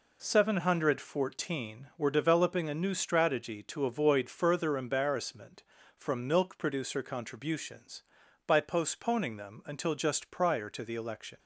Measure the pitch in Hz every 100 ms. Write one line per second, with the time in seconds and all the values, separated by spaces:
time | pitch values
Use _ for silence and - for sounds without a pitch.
0 | _ _ - 214 202 196 165 170 156 139
1 | - 143 131 - - 160 110 110 139 -
2 | 143 147 151 170 175 180 160 147 190 185
3 | - 170 165 127 117 104 - 156 135 117
4 | 151 139 123 - 170 175 165 139 123 131
5 | 143 127 - 107 113 - _ _ - _
6 | - 123 127 170 180 - 156 135 127 139
7 | - 127 113 113 143 156 - 110 - -
8 | _ _ _ _ - 156 - 170 160 -
9 | - 233 147 104 101 113 - 147 170 147
10 | 156 - - - 180 139 104 - 113 117
11 | 113 107 - -